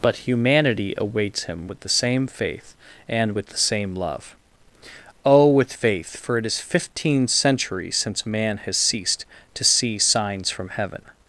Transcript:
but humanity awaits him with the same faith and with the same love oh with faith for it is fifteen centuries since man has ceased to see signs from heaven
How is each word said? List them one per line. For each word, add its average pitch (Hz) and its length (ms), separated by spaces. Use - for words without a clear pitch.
but - 260
humanity 123 680
awaits 104 460
him 82 240
with - 140
the 95 80
same 127 380
faith - 460
and 113 300
with 101 140
the - 80
same 101 400
love 85 260
oh 143 220
with 139 260
faith - 500
for 120 160
it 110 80
is - 180
fifteen 143 640
centuries 95 720
since - 300
man 107 380
has 95 120
ceased - 480
to - 100
see 110 340
signs 101 520
from 95 260
heaven 101 240